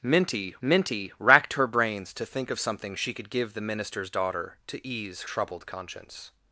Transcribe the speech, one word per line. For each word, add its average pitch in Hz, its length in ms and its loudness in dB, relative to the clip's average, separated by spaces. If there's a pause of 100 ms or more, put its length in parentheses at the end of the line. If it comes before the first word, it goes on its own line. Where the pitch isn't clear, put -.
Minty 123 580 2
minty 127 580 0
racked 127 340 8
her 135 140 2
brains 110 480 0
to 117 100 -4
think 131 240 -6
of 120 100 -4
something 101 360 -4
she 117 180 -4
could 104 160 -10
give 120 240 -2
the 110 80 -6
minister's 107 480 -4
daughter 92 560 -2
to - 200 -10
ease 107 380 -6
troubled 95 440 -4
conscience. - 680 -12 (200)